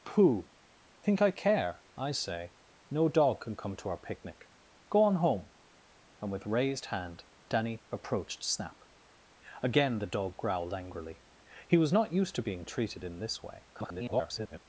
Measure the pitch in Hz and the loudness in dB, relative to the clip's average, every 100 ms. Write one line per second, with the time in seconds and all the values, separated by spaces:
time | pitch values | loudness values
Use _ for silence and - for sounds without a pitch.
0 | - - 185 107 - _ _ _ _ _ | 0 6 6 6 -2 _ _ _ _ _
1 | - 202 202 185 202 208 90 85 - - | 0 4 2 2 2 4 2 -4 -16 -8
2 | 139 143 - 85 87 - - - _ 147 | -4 -4 -4 -6 -8 -14 -20 -20 _ 2
3 | 160 156 139 110 - 104 104 95 98 87 | 4 6 4 2 -6 -6 -6 -6 -6 -6
4 | - 95 87 - - _ _ _ _ 208 | -8 -10 -10 -14 -20 _ _ _ _ 4
5 | 214 185 165 104 - _ _ _ _ - | 6 4 2 2 -4 _ _ _ _ -20
6 | _ - 104 98 104 113 135 135 - 101 | _ -8 -6 -4 0 0 0 -2 -4 -6
7 | 87 85 - _ - 117 113 113 _ 101 | -6 -12 -20 _ -2 -2 -2 -6 _ -8
8 | - 107 82 - - - 87 - - - | -2 -4 -4 -8 -6 -6 -6 -12 -20 -20
9 | _ _ _ _ - - 127 143 139 110 | _ _ _ _ -20 -4 2 2 2 0
10 | 98 107 95 - 107 90 87 95 92 - | -2 -2 -4 -4 -2 -2 -2 -6 -8 -10
11 | 82 80 - - - - - 170 156 196 | -10 -14 -20 -20 -20 -20 2 4 6 2
12 | 220 180 190 - 113 90 85 - 110 - | 2 0 0 -2 -4 -6 -6 -4 -4 -4
13 | 90 85 90 - - - - - - 90 | -10 -8 -6 -6 -10 -16 -20 -12 -10 -8
14 | 120 123 - - 110 - | -2 -2 -2 -8 -10 -10